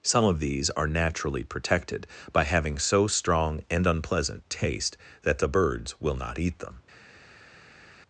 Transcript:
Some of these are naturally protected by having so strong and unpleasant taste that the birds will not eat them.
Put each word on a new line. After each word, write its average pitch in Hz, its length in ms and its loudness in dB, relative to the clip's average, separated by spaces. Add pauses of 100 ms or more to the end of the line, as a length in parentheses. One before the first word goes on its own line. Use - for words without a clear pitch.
Some 120 220 4
of 90 140 4
these 69 320 -2
are 78 160 0
naturally 78 560 -2
protected - 640 -2 (260)
by 80 100 4
having 76 360 0
so 101 280 4
strong 80 640 0
and 87 160 2
unpleasant 80 640 -2
taste - 480 -4 (240)
that 76 180 0
the 78 80 2
birds 67 540 0
will 73 140 0
not 62 240 -6
eat 87 200 -2
them. - 220 -14 (1300)